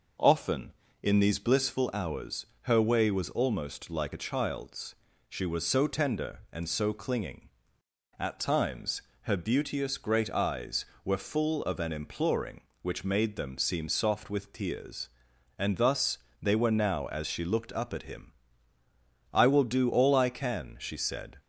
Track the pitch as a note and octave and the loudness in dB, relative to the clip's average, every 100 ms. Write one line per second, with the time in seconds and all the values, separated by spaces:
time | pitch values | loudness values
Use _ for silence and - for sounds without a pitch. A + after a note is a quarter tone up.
0 | _ - C3+ D3+ - C#2+ A#1 - _ _ | _ 4 6 6 2 -4 -4 -18 _ _
1 | G#2 G2+ G2+ G2 A#2 C3+ - - B2+ G#2 | 2 4 4 2 2 2 2 -2 -2 -2
2 | F2 C#2 A1+ - - _ - A#2 A2 A#2 | -4 -4 -6 -10 -12 _ 2 2 4 4
3 | A2 G2 F2 - C3 G2 D2 - - D#2+ | 4 2 -2 0 0 0 -4 -8 -6 -2
4 | D2 D#2 - C3+ G2+ B1 B1 - - - | -2 -4 -6 -2 -2 -2 -8 -14 -14 -16
5 | _ _ _ - F2+ E2 - C3 D3 - | _ _ _ -4 -2 0 0 0 0 0
6 | C#3+ F#2+ C2 - - - E2 - G#2+ G#2+ | -2 -2 -4 -8 -12 -8 -6 0 -2 -2
7 | - B2 D#2+ - - _ _ _ _ _ | -4 -2 -4 -10 -20 _ _ _ _ _
8 | _ - F#2 - - D3 F2+ B1 G#1 - | _ -6 -6 -4 -2 0 0 -4 -8 -10
9 | _ _ - G2 E2+ C3 D3 C#3+ C3+ - | _ _ -2 -2 2 0 0 -4 -4 -4
10 | G#2+ A2 G#2+ F#2+ F2 C2 A#1 - - - | 0 0 2 0 0 -2 -4 -6 -8 -10
11 | - F#2+ - D3+ D#3 D#3 - E2+ E2 D#2 | -2 -2 0 -2 0 0 -2 -2 -2 -2
12 | D2 - E3 G#2 A#1 - _ _ F2 - | -6 -2 0 0 -2 -10 _ _ -4 -4
13 | F#2+ G2+ A2+ G2+ C#2 C2+ - E2+ D#2 - | 0 2 0 -2 -8 -4 -2 -2 -2 0
14 | A2 G#2 - G2+ - - F#2+ G1+ - - | 0 0 -2 -6 -6 -6 -4 -4 -8 -12
15 | - _ _ _ _ - G2+ F#2+ A#2+ C#3 | -14 _ _ _ _ -2 -2 2 2 2
16 | - - _ _ G2+ A2 A#2 A2 G#2 D#2+ | -4 -6 _ _ 0 2 4 2 2 0
17 | C2+ D#2 D#2+ - E2+ A2 - - - D#2 | -4 -6 -6 -4 0 0 -2 -6 -6 -8
18 | C#2+ A1+ G#1+ _ _ _ _ _ _ _ | -8 -14 -14 _ _ _ _ _ _ _
19 | _ _ _ - B2 C#3+ B2 B2+ B2+ A#2+ | _ _ _ 6 8 6 4 2 4 4
20 | C3+ C#3 B2+ - C3 G2+ B1+ A1+ - C#2+ | 6 6 2 0 -4 -4 -6 -12 -10 -6
21 | - A1+ G#1+ C2+ | -4 -6 -8 -16